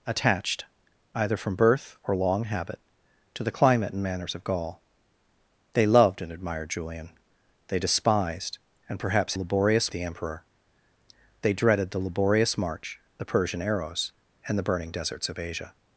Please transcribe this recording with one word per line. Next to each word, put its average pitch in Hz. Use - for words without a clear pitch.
Attached, -
either 107
from 98
birth 113
or 98
long 92
habit, 101
to -
the 107
climate 123
and 98
manners 92
of 87
Gaul, 85
they 113
loved 107
and 85
admired 82
Julian; 82
they 95
despised, 92
and 98
perhaps 98
laborious, 98
the 87
emperor; 85
they 107
dreaded 98
the 98
laborious 98
march, -
the 98
Persian 90
arrows, 90
and 104
the 98
burning 85
deserts -
of 87
Asia. 85